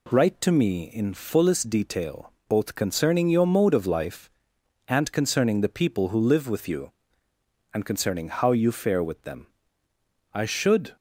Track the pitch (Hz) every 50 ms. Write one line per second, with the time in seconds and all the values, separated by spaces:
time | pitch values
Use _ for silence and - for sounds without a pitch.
0 | _ - 120 127 151 190 - _ - 185 175 151 120 101 92 87 82 - - 113
1 | 104 101 95 - - - - 160 170 180 180 - - 113 110 107 101 _ - 98
2 | 85 78 71 71 - - _ _ _ _ 107 107 104 - - - 107 95 - -
3 | 156 156 175 175 170 170 165 175 180 180 180 196 208 202 160 117 90 92 82 82
4 | 78 87 - - - _ _ _ _ _ _ _ _ _ _ _ _ - 127 139
5 | 151 - - 156 143 - - 139 123 113 104 104 101 101 _ - - 170 - 101
6 | 95 92 104 113 110 120 147 160 143 127 107 95 - - 82 69 67 - _ _
7 | _ _ _ _ _ _ _ _ _ _ _ _ _ _ - 110 101 - 107 -
8 | - 104 92 87 82 80 - - - 123 123 117 113 117 113 - - 113 95 90
9 | 87 80 78 _ _ 73 69 64 - _ _ _ _ _ _ _ _ _ _ _
10 | _ _ _ _ _ _ - 104 110 110 - - - 196 214 214 151 - - _